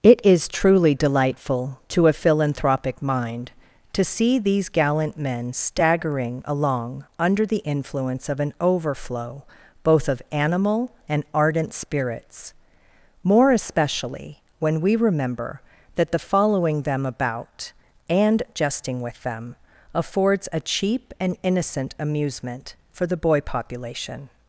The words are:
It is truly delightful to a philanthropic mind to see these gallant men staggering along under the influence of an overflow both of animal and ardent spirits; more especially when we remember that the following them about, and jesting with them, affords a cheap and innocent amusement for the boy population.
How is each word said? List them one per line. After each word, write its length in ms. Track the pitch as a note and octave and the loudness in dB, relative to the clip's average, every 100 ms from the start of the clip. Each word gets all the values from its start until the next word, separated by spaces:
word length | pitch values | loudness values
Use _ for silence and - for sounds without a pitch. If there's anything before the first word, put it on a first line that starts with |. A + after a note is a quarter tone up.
It 160 | G#3 A#3+ | 8 8
is 240 | G3+ F3 - | 6 4 2
truly 480 | - F#3+ F#3+ E3 | 2 4 6 4
delightful 800 | C#3 C#3+ C#3 C3 B2+ - B2+ C3 C3 _ | 4 2 2 0 -2 -4 -2 -4 -10 _
to 180 | - D#3+ | 4 4
a 60 | |
philanthropic 880 | D3+ E3+ D#3 D3+ C#3+ C#3 C3 C3+ - | 4 2 4 2 0 0 0 -2 -6
mind 500 | C#3 C3 A#2 A#2 A#2+ - _ _ _ | -4 -2 -4 -8 -12 -16 _ _ _
to 100 | - | -2
see 360 | F#3 - A#3 B3+ | -2 0 2 2
these 320 | G3 G3 F#3 | 2 0 0
gallant 480 | E3 D3 D3+ D#3 - | 0 2 0 -2 -4
men 340 | C#3 A#2+ A#2+ | -6 -4 -6
staggering 880 | B2 - - E3 E3+ E3 C#3 A#2+ B2 - | -8 -6 0 2 2 0 -2 -4 -6 -6
along 580 | C#3+ D3 B2+ A#2 C3+ - - | -2 0 -2 -4 -10 -16 -2
under 280 | F3 G3 G#3+ | 0 2 0
the 160 | G#3+ D#3 | -2 -2
influence 640 | C#3+ C3+ C#3+ C3 C3 - | -4 -4 -4 -4 -4 -4
of 100 | C#3 | -4
an 140 | C#3+ - | -4 0
overflow 800 | F3 F#3 D#3+ C3+ - A#2+ A#2+ C#3 - - - _ | 0 0 -2 -6 -6 -6 -8 -12 -18 -20 -20 _
both 240 | D#3+ D#3 C#3+ | 4 4 4
of 140 | B2+ - | -4 -4
animal 600 | D3 D3+ F3+ G3+ A3 B3+ _ - | -2 0 2 0 0 -4 _ -4
and 160 | D3+ - | -4 -2
ardent 400 | D3+ D#3 D#3+ D#3 | 0 2 2 -4
spirits; 800 | - - D3 B2+ A#2 _ - - - _ _ _ _ _ _ | -8 -6 -4 -2 -6 _ -20 -20 -20 _ _ _ _ _ _
more 280 | F3+ G#3+ C4+ | 4 6 6
especially 880 | A#3+ - - D3 - B2 C3+ C#3+ D3 _ _ | 4 0 0 0 -2 -8 -10 -14 -18 _ _
when 220 | D#3 D#3+ | -2 2
we 160 | F#3 A3 | 2 2
remember 640 | A3+ D#3 B2+ A#2+ A#2+ C3+ - _ _ - | 2 2 -2 -4 -8 -10 -20 _ _ -2
that 160 | E3+ | 0
the 80 | D#3+ | -2
following 640 | - G3 G#3+ G3+ E3 D3+ | 0 2 2 2 0 0
them 200 | C#3+ C3+ | -2 -2
about, 720 | C3+ A#2+ B2+ A#2 - - - _ _ _ - | -4 -2 -4 -4 -12 -16 -18 _ _ _ -2
and 340 | F3 G#3+ A3 - | 2 4 2 -2
jesting 480 | - D3 - - B2+ | -4 -4 -4 -8 -6
with 200 | A#2+ - | -8 -8
them, 320 | B2+ A2+ A#2+ - _ _ - | -8 -8 -12 -16 _ _ -8
affords 540 | D#3+ - G3+ F#3+ G3 - | -6 -4 0 0 0 -2
a 80 | D#3+ | -8
cheap 520 | - - G3 B3+ _ - | -6 -4 -2 -2 _ -6
and 160 | F3+ - | -4 -2
innocent 500 | F#3 F#3 - - C3 - | 0 0 0 -6 -6 -6
amusement 760 | D3 D3 D3 - B2 B2 - - _ | -4 -2 -2 -4 -10 -10 -14 -20 _
for 160 | - F3 | -6 -4
the 120 | E3+ | 0
boy 240 | E3 D3 | 2 2
population. 880 | - B2+ - B2 B2 A#2+ - B2 C3+ _ | 0 -6 -6 -10 -10 -10 -10 -12 -16 _